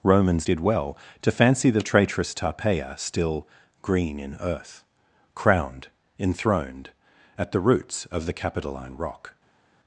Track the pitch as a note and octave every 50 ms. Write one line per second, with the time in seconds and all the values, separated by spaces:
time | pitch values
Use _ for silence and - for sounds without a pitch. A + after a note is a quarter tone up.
0 | - G2 F#2+ G2+ G2 F#2 F2 D#2+ - - F#2 D#2+ E2 G2+ A2+ F#2 C#2+ D2 - -
1 | - - - _ - - - - A#2+ B2 C3+ - - C3+ A2 G#2+ G2 - - G#2
2 | G2+ - - - F2 - - - - D#2+ - - - A2 G2 D#2 C2 C2+ C#2+ -
3 | - - - - E2+ D#2+ D#2+ D2+ - _ _ _ _ _ _ _ - - F#2+ F#2
4 | F2 D#2 D2 D2 C#2 C#2 C#2+ - - F2+ E2 - - - - - _ _ _ _
5 | _ _ _ _ _ _ _ - - A2+ G2 F2 D2 C2 C2 C2 - - _ _
6 | _ _ _ - G2+ F#2 F2 - - A2+ G2+ F2 C#2+ C2 C2 C2+ C2 - _ _
7 | _ _ _ _ _ _ _ - F2+ - - G2 F2+ A#2 C3 - - - - -
8 | - - E2+ F2 D#2+ E2+ E2+ - - F2+ - - D#2 D2 C2+ C2 B1+ C2 C2 C#2
9 | E2 D2 - - - - _ _ _ _ _ _ _ _ _ _ _